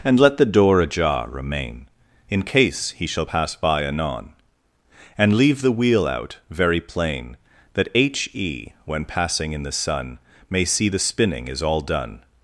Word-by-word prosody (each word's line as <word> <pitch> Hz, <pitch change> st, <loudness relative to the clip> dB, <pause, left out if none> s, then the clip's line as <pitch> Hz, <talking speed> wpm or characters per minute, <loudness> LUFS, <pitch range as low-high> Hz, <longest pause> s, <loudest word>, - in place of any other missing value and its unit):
And 130 Hz, -2 st, +5 dB
let 140 Hz, 0 st, +7 dB
the 145 Hz, -, +6 dB
door 95 Hz, -3 st, +5 dB
ajar 85 Hz, -, 0 dB
remain, 65 Hz, -2 st, -7 dB, 0.4 s
In 100 Hz, -1 st, 0 dB
case 130 Hz, +6 st, +2 dB
he -, -, -4 dB
shall -, -, -3 dB
pass -, -, -3 dB
by 75 Hz, -2 st, +1 dB
anon; 75 Hz, +2 st, -4 dB, 0.9 s
And 105 Hz, 0 st, +5 dB
leave 135 Hz, +3 st, +4 dB
the 130 Hz, -1 st, +3 dB
wheel 120 Hz, 0 st, +2 dB
out -, -, -6 dB
very 85 Hz, -2 st, +1 dB
plain, 75 Hz, -8 st, -5 dB, 0.4 s
That -, -, 0 dB
H 135 Hz, +2 st, +2 dB
E, 80 Hz, -10 st, -7 dB
when 75 Hz, 0 st, -5 dB
passing 80 Hz, -2 st, -2 dB
in 75 Hz, -, -7 dB
the 70 Hz, 0 st, -8 dB
sun, 65 Hz, -1 st, -3 dB, 0.3 s
May 95 Hz, -2 st, +1 dB
see 105 Hz, +4 st, +2 dB
the 95 Hz, -1 st, -2 dB
spinning -, -, 0 dB
is 65 Hz, +5 st, -6 dB
all 80 Hz, 0 st, 0 dB
done. 70 Hz, -, -6 dB
85 Hz, 170 wpm, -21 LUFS, 75-105 Hz, 0.9 s, let